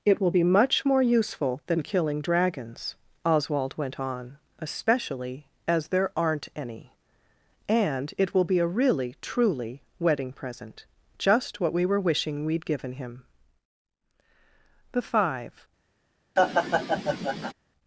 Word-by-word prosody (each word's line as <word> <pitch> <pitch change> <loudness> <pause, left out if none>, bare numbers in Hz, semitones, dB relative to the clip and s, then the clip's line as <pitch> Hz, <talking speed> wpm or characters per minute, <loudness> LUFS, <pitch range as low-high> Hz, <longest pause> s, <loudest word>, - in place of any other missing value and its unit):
"It 205 -1 +5
will 185 -3 +3
be 175 -1 +4
much 205 +11 +5
more 270 -1 +4
useful 210 - +1
than 165 -2 +1
killing 155 -6 -1
dragons," 170 -8 -1 0.3
Oswald 150 -4 +1
went 140 -4 -5
on, 130 0 -6 0.2
"especially 145 - -2 0.2
as 165 -2 +1
there 190 +1 +1
aren't 160 -3 0
any; 120 -7 -10 0.7
and 150 - +1
it 195 -2 +1
will 185 -2 +4
be 180 0 +2
a 170 0 +1
really 170 - +1
truly 140 - -1 0.2
wedding 145 -7 +1
present, 130 -3 -11 0.3
just 210 +1 +3
what 170 -4 +1
we 175 +1 +2
were 200 +2 +2
wishing 155 -4 0
we'd 160 +1 -2
given 135 -5 -3
him." 125 -1 -11 1.7
The 245 - 0
five 165 - -1
160 Hz, 120 wpm, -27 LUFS, 135-190 Hz, 1.7 s, It